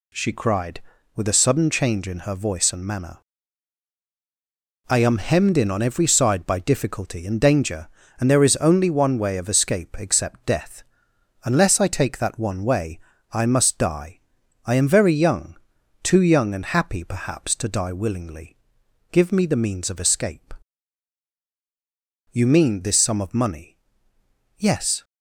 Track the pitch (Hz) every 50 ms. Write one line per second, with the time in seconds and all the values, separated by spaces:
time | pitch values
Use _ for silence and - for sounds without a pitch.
0 | _ _ _ - - 123 104 - - 120 104 95 87 85 82 - - - _ _
1 | _ _ _ - 104 104 101 - - 127 127 156 165 156 - - 143 123 110 98
2 | 90 95 90 87 - 107 98 92 104 107 95 85 - - - 90 90 98 107 98
3 | 87 82 85 _ _ _ _ _ _ _ _ _ _ _ _ _ _ _ _ _
4 | _ _ _ _ _ _ _ _ _ _ _ _ _ _ _ _ _ - 127 123
5 | 117 120 120 104 98 - 156 175 196 196 185 151 113 101 95 98 113 127 - -
6 | 170 156 - - 139 110 101 90 - - 95 92 - - 135 - - 104 - -
7 | 95 - - 87 85 98 113 110 147 143 147 147 127 - 85 78 82 - - _
8 | _ _ _ - 127 127 143 143 143 131 - - 147 156 175 190 185 180 156 143
9 | 139 135 131 117 104 101 95 92 87 101 101 - - - 117 92 82 _ - -
10 | 104 101 - - - 82 - _ _ - 113 76 - - - - - _ _ _
11 | _ _ _ _ _ _ _ _ - 120 123 151 196 190 - - 202 180 - -
12 | 143 120 - - 117 101 - - 110 104 95 92 98 117 131 98 82 80 82 -
13 | - _ _ _ _ _ - 110 117 117 127 127 - - - _ 117 90 78 73
14 | 73 85 - _ _ _ _ _ _ _ _ _ _ - 120 131 139 139 165 214
15 | 208 185 156 147 165 170 123 85 80 82 - - _ _ _ _ _ _ _ _
16 | - - 175 185 185 170 160 143 113 104 98 95 92 - - 175 165 - - 90
17 | 82 - 95 92 - - 82 - _ - - _ - 107 - 107 90 90 90 90
18 | 107 113 98 90 85 82 78 78 85 - _ _ _ _ _ _ _ _ _ _
19 | _ _ - 170 180 180 202 190 185 160 151 117 113 104 95 92 90 - 92 85
20 | 87 - - - 123 95 78 - _ _ - - _ _ _ _ _ _ _ _
21 | _ _ _ _ _ _ _ _ _ _ _ _ _ _ _ _ _ _ _ _
22 | _ _ _ _ _ _ _ 120 120 123 143 170 165 127 104 95 90 104 98 -
23 | - - 110 104 101 90 - 113 123 110 85 71 - _ _ _ _ _ _ _
24 | _ _ _ _ _ _ _ _ _ _ _ _ 208 208 143 - - - - -
25 | _ _ _ _